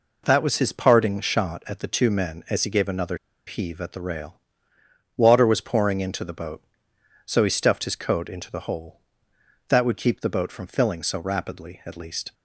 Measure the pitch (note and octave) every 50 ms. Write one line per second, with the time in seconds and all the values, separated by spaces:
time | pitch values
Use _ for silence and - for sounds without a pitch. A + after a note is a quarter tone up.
0 | _ _ _ _ _ - C3 C#3+ D3 D3 - - C3+ A2+ - - - C3+ A#2+ A#2
1 | G#2+ G2+ G2+ G2+ - - - A2 G2 E2+ E2 E2+ - - B2 - - - - -
2 | B2+ A2+ G#2 G2 F#2 E2 D#2+ E2 - - G#2+ F#2+ - G#2+ G2+ G#2 F#2+ G2 F#2 F#2
3 | F2+ F2 F2+ F2 _ _ _ _ _ - - - G2 E2+ E2 E2+ F2+ E2 - F#2
4 | F2 F2+ E2+ D#2 D2+ D2 _ _ _ _ _ _ _ _ _ _ _ _ _ _
5 | _ _ _ - A#2 A2+ A#2+ B2 B2 A2 A2 - - - - A2+ G#2 G2+ G2 F#2+
6 | F#2+ F#2 - - G2+ E2+ E2 - E2+ D#2+ D#2 - _ _ _ _ _ _ _ _
7 | _ _ _ _ _ - - A#2+ G#2+ G2 - - - A#2+ G2+ - - - - _
8 | - - G2+ E2+ E2+ - F#2+ F#2 - - - E2+ - - F#2+ E2 E2 E2 - _
9 | _ _ _ _ _ _ _ _ _ _ _ _ _ _ C#3+ B2+ A#2+ B2 A2+ -
10 | - B2 A2+ _ - G#2 F#2+ G2 F2 - - - F#2+ - - - B2+ A2 F2 E2
11 | E2+ - - F2 E2+ F#2+ G2 F#2+ - - E2+ F2 E2 E2 F2 - - F2 E2+ E2+
12 | E2 E2 - - - - _ _